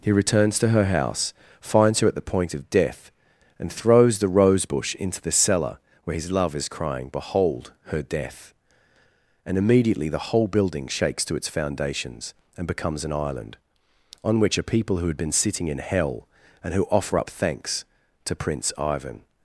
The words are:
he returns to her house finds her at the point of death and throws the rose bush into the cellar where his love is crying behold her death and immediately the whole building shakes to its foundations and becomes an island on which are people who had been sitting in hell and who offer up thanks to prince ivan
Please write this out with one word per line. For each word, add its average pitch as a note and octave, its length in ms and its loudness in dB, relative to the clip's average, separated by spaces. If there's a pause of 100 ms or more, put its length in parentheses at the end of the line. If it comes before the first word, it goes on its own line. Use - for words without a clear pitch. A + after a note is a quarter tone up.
he G#2+ 100 0
returns G#2 480 4
to A#2 100 2
her A2 160 4
house D2 480 -2 (280)
finds G#2+ 380 4
her A2 80 4
at G#2+ 80 2
the - 60 -6
point F2+ 340 -2
of C#2 140 -10
death D#2+ 420 0 (480)
and E2+ 120 -6
throws A#2 460 6
the G2+ 100 0
rose F#2+ 380 6
bush - 320 -6
into F#2 260 -6
the E2 120 -4
cellar F2 460 0 (260)
where E2 120 -4
his E2 160 -6
love F2+ 240 0
is C#2+ 140 -6
crying C2 400 -6
behold C#2+ 640 -2 (140)
her D2+ 160 -4
death C2+ 500 -8 (920)
and F#2 120 -2
immediately G#2+ 520 2
the D2+ 260 -4
whole A2+ 140 2
building F2+ 400 -2
shakes - 360 -2
to E2 100 -4
its - 140 -6
foundations C#2 840 -6 (220)
and F2+ 100 -6
becomes D#2 380 -4
an D#2 80 -4
island C2+ 440 -6 (680)
on A2 180 2
which G2 180 2
are G2 180 -2
people G#2+ 200 0
who F2 100 -2
had D#2 100 -2
been D#2 160 -4
sitting F#2+ 340 -2
in C#2+ 120 -4
hell C#2 480 -2 (360)
and E2+ 120 -6
who F#2+ 160 0
offer F#2+ 260 2
up - 140 0
thanks - 560 -6 (400)
to - 100 -4
prince - 400 -4
ivan C2+ 500 -4 (200)